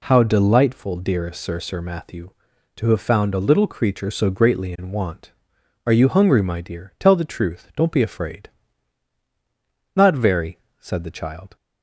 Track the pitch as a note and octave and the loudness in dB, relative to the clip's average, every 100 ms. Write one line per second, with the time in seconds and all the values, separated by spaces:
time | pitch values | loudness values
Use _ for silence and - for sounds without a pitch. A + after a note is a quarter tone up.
0 | - B2+ A2+ G#2+ G2+ A#2 C3+ - G2+ F2+ | 4 4 4 2 4 4 2 -2 -8 -6
1 | F#2 F2+ E2+ - - E2+ - F2+ F2 E2+ | -4 -4 -6 -10 -8 -8 -8 -10 -8 -10
2 | - F2 F2 _ _ _ _ - A#2 A2 | -12 -16 -16 _ _ _ _ -6 0 0
3 | - A2 G#2 F#2+ G2+ D#3+ G#3 - G#2+ - | 0 0 0 -2 0 2 0 -2 -4 -2
4 | G2 - G2+ F#2 A#2 F2+ F#2 F2+ F#2 G#2 | -8 -2 -4 2 2 2 -6 -8 -8 -6
5 | F2+ D#2+ - _ _ _ _ _ - A2+ | -6 -8 -20 _ _ _ _ _ 0 4
6 | B2+ F#3 G3+ B2 F#2 E2+ E2+ E2+ G2 _ | 4 4 4 2 0 -6 -8 -14 -14 _
7 | F#3+ F#3 D#3+ - F#2+ E2+ - - E3 C#3+ | 2 4 0 -4 -4 -4 -12 -2 0 0
8 | G#2+ - E2 - - _ _ _ _ _ | -2 -4 -10 -10 -20 _ _ _ _ _
9 | _ _ _ _ _ _ _ _ _ - | _ _ _ _ _ _ _ _ _ 4
10 | G3 C#3+ A2+ F2+ D#2+ - _ _ - F2+ | 4 6 2 2 -2 -10 _ _ -8 -6
11 | E2+ - F2+ D#2+ G2 _ _ _ | -6 -10 -10 -10 -18 _ _ _